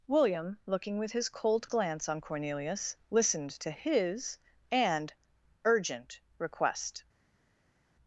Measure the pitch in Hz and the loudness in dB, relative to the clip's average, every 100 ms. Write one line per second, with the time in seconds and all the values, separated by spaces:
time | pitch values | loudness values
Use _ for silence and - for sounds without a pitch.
0 | - 294 247 170 175 208 - 190 208 208 | 4 4 4 2 -4 -8 -2 -2 -2 -4
1 | 214 233 233 - 226 226 - 233 185 156 | -2 -2 -4 0 2 2 2 0 0 -2
2 | - 156 - 151 147 147 147 202 - - | -4 -4 -4 -4 -2 -4 -4 -4 -6 -10
3 | _ 220 220 165 143 - 160 151 311 285 | _ 2 2 0 -4 -6 -8 -4 0 2
4 | 180 214 - - _ _ _ 254 214 156 | 2 -4 -8 -12 _ _ _ 2 2 2
5 | 151 - _ _ _ _ 220 233 175 120 | -2 -12 _ _ _ _ 4 4 2 -8
6 | 123 - _ _ 165 - 143 - - - | -10 -20 _ _ -8 0 0 0 -8 -12
7 | _ _ _ _ _ _ _ _ _ _ | _ _ _ _ _ _ _ _ _ _